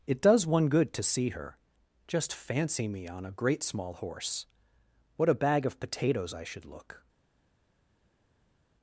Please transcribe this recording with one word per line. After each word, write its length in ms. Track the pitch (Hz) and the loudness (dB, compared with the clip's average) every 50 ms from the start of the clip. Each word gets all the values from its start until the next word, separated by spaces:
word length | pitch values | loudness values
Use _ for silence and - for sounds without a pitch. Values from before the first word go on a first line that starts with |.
| _ | _
It 120 | - 131 131 | -2 -2 6
does 280 | - 196 226 240 175 | 8 8 8 8 6
one 200 | 160 156 165 160 | 4 4 4 4
good 260 | 143 139 165 156 110 - | 4 4 4 2 2 -2
to 100 | - 104 | -6 -4
see 260 | - - 131 123 120 | -2 -2 -2 -2 -2
her. 280 | - 82 71 69 - _ _ _ _ _ _ _ _ _ _ | -4 -6 -10 -12 -14 _ _ _ _ _ _ _ _ _ _
Just 260 | - - 165 - - | -2 -2 -2 -2 -2
fancy 560 | - - - - 123 135 165 151 - - 113 | -8 -12 -8 -2 0 0 0 0 -2 -4 -4
me 220 | 107 101 92 90 85 | -4 -4 -6 -8 -10
on 160 | 90 92 95 | -10 -10 -10
a 80 | 95 98 | -10 -6
great 300 | - 117 127 151 147 - | -2 0 0 0 0 -4
small 320 | - - 107 90 90 87 | -6 -6 -6 -6 -6 -8
horse! 500 | - 110 87 80 - - - - - - _ _ _ _ _ _ _ _ _ _ _ _ _ _ | -8 -8 -8 -8 -8 -8 -8 -8 -8 -12 _ _ _ _ _ _ _ _ _ _ _ _ _ _
What 100 | - 160 | 2 4
a 80 | 165 147 | 4 4
bag 300 | - 139 143 147 147 131 | 4 4 2 2 2 0
of 160 | 127 - _ | -2 -4 _
potatoes 520 | - - - - 123 127 135 110 92 82 - | -8 -8 -4 -2 0 0 0 0 -2 -6 -8
I 120 | 82 82 | -10 -10
should 200 | - - 92 80 | -12 -12 -14 -14
look!" 380 | 73 69 - - _ - - _ _ _ _ _ _ _ _ _ _ _ _ _ _ _ _ _ _ _ _ _ _ _ _ _ _ _ _ _ _ _ _ _ _ _ _ | -16 -18 -18 -16 _ -20 -20 _ _ _ _ _ _ _ _ _ _ _ _ _ _ _ _ _ _ _ _ _ _ _ _ _ _ _ _ _ _ _ _ _ _ _ _